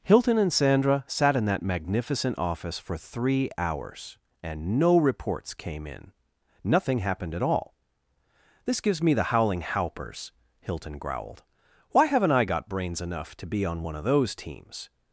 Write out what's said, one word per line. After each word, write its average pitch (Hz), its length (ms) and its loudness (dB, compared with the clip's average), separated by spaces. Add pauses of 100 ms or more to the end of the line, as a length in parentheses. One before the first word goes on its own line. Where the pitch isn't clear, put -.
Hilton 226 340 6
and 196 140 4
Sandra 135 560 4
sat 143 280 2
in 113 100 2
that 101 160 0
magnificent 98 760 -2
office 85 420 -4
for - 180 -6
three 131 600 -2
hours, 78 600 -6 (240)
and 82 380 -2
no 175 180 6
reports 127 560 0
came 76 320 -10
in. 64 260 -14 (520)
Nothing 131 360 0
happened 92 360 -4
at 90 80 -2
all. 151 320 -2 (920)
"This 247 160 -2
gives 180 200 0
me 160 120 4
the 110 180 2
howling 107 300 2
howpers!" 85 720 -6 (280)
Hilton 78 380 -6
growled. 67 460 -8 (480)
"Why 294 140 6
haven't 240 260 2
I 127 140 4
got 85 240 -2
brains 90 320 -2
enough 85 360 -6
to - 80 -10
be 98 200 -2
on 85 180 -2
one 80 140 -4
of 76 100 -8
those 131 300 2
teams?" - 540 -14 (240)